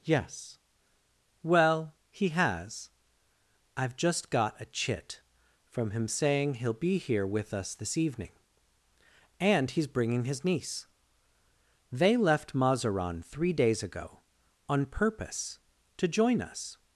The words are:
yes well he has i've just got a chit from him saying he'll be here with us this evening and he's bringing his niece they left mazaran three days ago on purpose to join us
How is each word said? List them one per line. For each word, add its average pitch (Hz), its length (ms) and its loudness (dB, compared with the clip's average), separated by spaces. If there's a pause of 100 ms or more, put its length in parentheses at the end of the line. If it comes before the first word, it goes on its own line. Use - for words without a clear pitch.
yes - 540 -2 (840)
well 160 500 4 (160)
he 196 200 -2
has 117 600 -2 (880)
i've 131 180 -4
just - 360 0
got 113 280 0
a 110 60 -10
chit - 560 -6 (460)
from 113 240 -4
him 113 160 -2
saying 143 480 0
he'll 117 180 -2
be 175 240 0
here 104 280 0
with 101 280 -4
us 98 220 -6
this - 220 -6
evening 160 340 -4 (1080)
and 170 300 4
he's 156 180 -2
bringing 120 380 0
his 135 180 -4
niece - 440 -4 (1040)
they 180 260 4
left 160 380 2
mazaran 101 680 0
three 170 300 -2
days 120 300 2
ago 85 380 -12 (460)
on 139 200 0
purpose - 720 -4 (380)
to 190 100 0
join 214 340 2
us - 360 -12 (180)